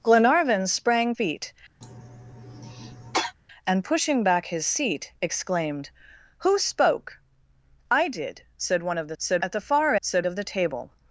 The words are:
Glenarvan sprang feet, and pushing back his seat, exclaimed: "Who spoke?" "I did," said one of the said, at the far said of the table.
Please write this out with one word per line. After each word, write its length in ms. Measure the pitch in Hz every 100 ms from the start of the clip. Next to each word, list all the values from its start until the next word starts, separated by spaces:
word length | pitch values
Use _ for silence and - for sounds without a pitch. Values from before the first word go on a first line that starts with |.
Glenarvan 600 | 226 226 226 330 294 196
sprang 480 | 190 - 254 233 233
feet, 400 | 240 196 147 - _ - _ - - - - - - - - - - - - - - - - _ -
and 180 | - 190
pushing 380 | 185 320 - 269
back 240 | 190 175
his 220 | - 165 156
seat, 440 | - 269 143 - _
exclaimed: 640 | 165 - - 180 156 147 143 - - - - _
"Who 220 | 370 392
spoke?" 580 | - - 226 131 - - _ _ _ _ _ _ _
"I 200 | 262 339
did," 340 | 208 123 - - _
said 260 | - 180
one 160 | 175 170
of 80 | 151
the 100 | 160
said, 260 | - 180
at 120 | 180
the 100 | 214
far 320 | - 285 311 214
said 260 | - 180 175
of 100 | 180
the 80 |
table. 480 | 202 196 170 123 117 _ _